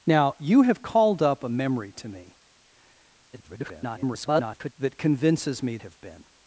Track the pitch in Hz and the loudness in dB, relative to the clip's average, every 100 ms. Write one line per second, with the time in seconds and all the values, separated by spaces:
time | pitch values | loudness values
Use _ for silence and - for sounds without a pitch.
0 | - 156 139 - 147 247 247 - - 226 | 4 4 4 -2 4 6 6 2 0 2
1 | 220 175 147 139 123 120 135 127 101 - | 2 4 0 0 -4 -2 0 -2 -4 -14
2 | 113 95 90 _ _ _ _ _ _ _ | -14 -14 -18 _ _ _ _ _ _ _
3 | _ _ _ - - 110 - 80 120 113 | _ _ _ -20 -20 -12 -12 -10 -10 -6
4 | 131 113 - 151 113 107 143 _ 131 - | -6 -4 0 0 0 -8 -12 _ -6 -2
5 | 156 139 156 165 151 127 127 113 98 _ | 0 2 2 0 -2 -4 -6 -6 -12 _
6 | 95 80 - _ | -20 -20 -20 _